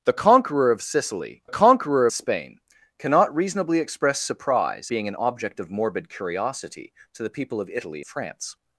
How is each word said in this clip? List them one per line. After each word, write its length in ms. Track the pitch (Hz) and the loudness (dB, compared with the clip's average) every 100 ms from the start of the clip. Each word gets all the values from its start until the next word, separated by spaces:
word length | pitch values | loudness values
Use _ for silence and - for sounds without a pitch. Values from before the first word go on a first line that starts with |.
The 100 | - | 0
conqueror 580 | - 202 254 - 143 127 | 2 6 6 6 2 4
of 100 | 110 | 2
Sicily 600 | - 151 - 98 64 - - | 0 -2 -2 -8 -10 -14 -12
conqueror 580 | - 220 254 151 139 120 | 4 6 6 2 2 2
Spain 500 | - - 95 67 - _ _ _ _ | 0 -2 -4 -4 -20 _ _ _ _
cannot 380 | 147 156 196 147 | 2 4 4 2
reasonably 440 | 190 196 165 165 | -2 -2 0 0
express 420 | 147 - 143 139 | -2 0 0 0
surprise 680 | - 123 - 120 78 50 - | -6 -6 0 0 0 -4 -6
being 200 | 113 104 | -4 -4
an 80 | |
object 460 | 98 120 120 110 - | -2 -4 -2 -10 -8
of 100 | 85 | -8
morbid 400 | 101 110 92 78 | -4 -2 -4 -10
curiosity 840 | - 90 87 117 135 78 - - _ _ | -10 -6 -4 -6 -8 -14 -16 -20 _ _
to 80 | - | -10
the 80 | 110 | -10
people 320 | - 135 110 | -8 -8 -6
of 80 | 92 | -6
Italy 320 | 104 87 78 | -8 -8 -12
France. 520 | 69 143 117 - - - _ | -12 -12 -12 -12 -16 -16 _